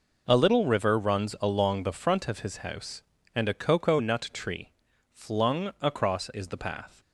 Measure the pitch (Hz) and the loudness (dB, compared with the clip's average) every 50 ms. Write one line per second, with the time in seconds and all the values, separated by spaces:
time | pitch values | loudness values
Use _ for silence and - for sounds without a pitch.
0 | _ _ _ _ _ - 123 123 139 196 233 247 214 139 113 101 104 107 107 113 | _ _ _ _ _ 4 4 6 6 6 4 4 4 2 2 2 4 2 2 2
1 | 101 104 101 98 104 104 - - - 104 101 104 101 98 98 98 92 95 90 - | 2 0 0 0 0 -4 -4 -2 -2 0 2 2 2 2 0 0 -4 -4 -6 -2
2 | - 170 185 196 - - 107 - - 101 - - - 90 80 80 - - - - | 0 0 0 0 -2 -6 -6 -6 -8 -8 -8 -8 -10 -10 -10 -10 -12 -12 -14 -16
3 | _ _ _ _ _ _ _ 123 113 104 101 _ - - 160 170 - - 160 151 | _ _ _ _ _ _ _ 0 0 0 -2 _ 2 2 2 2 4 2 2 2
4 | 117 110 113 120 - - - - - - 90 85 - _ _ _ _ _ _ _ | 2 0 -2 -2 -4 -8 -10 -8 -6 -6 -6 -8 -10 _ _ _ _ _ _ _
5 | _ _ _ - - - 110 107 110 120 139 165 190 202 - _ - 143 - - | _ _ _ -20 -8 -4 0 2 4 2 2 0 -4 -8 -8 _ -4 -4 0 2
6 | - 101 92 90 - - - 107 95 87 - - - 92 78 - - - - _ | 0 0 2 0 -4 -8 -8 -10 -8 -8 -10 -8 -6 -8 -8 -8 -12 -18 -20 _
7 | _ _ | _ _